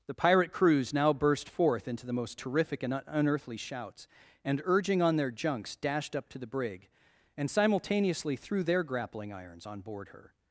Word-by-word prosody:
The 140 - -7
pirate 180 +2 +5
crews 150 -10 +4
now 150 +1 +4
burst 145 0 +1
forth 165 -5 +1
into 125 0 -7
the 125 - -6
most 120 0 -4
terrific 145 +3 -1
and 130 0 -2
unearthly 145 -5 -1
shouts, - - -10 0.4
and, 140 +1 -1
urging 185 0 +3
on 165 -2 +4
their 140 -4 0
junks, 115 -2 -4
dashed 150 +1 -3
up 140 - -5
to 135 - -13
the 125 - -10
brig, 110 -7 -6 0.5
and 145 -1 -3
simultaneously 200 -7 +1
threw 195 +9 -3
their 180 +1 +2
grappling 110 - -6
irons 90 -1 -15
on 105 -1 -11
board 100 -1 -11
her. - - -22
140 Hz, 185 wpm, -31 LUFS, 120-165 Hz, 0.5 s, pirate